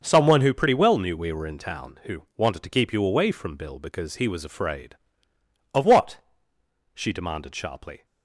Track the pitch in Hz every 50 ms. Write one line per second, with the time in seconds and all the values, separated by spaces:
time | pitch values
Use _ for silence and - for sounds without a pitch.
0 | - - - 160 147 156 156 143 131 139 131 - - 143 127 135 196 233 220 117
1 | 92 90 85 80 85 82 80 78 80 78 76 71 - 95 85 69 64 65 67 -
2 | - - 101 - - _ _ - 107 113 95 - - - - 131 120 - - 107
3 | 101 95 98 143 190 226 - - - 82 73 71 80 76 76 67 69 78 - -
4 | 85 76 - - 127 113 90 82 76 - - - 101 82 73 71 71 67 - _
5 | _ _ _ _ _ _ _ _ _ _ _ _ _ _ - 139 139 202 240 -
6 | - - - - _ _ _ _ _ _ _ _ _ _ _ _ _ _ _ -
7 | - 113 90 - 87 85 80 78 71 76 - - - 82 65 - - 73 71 -
8 | _ _ _ _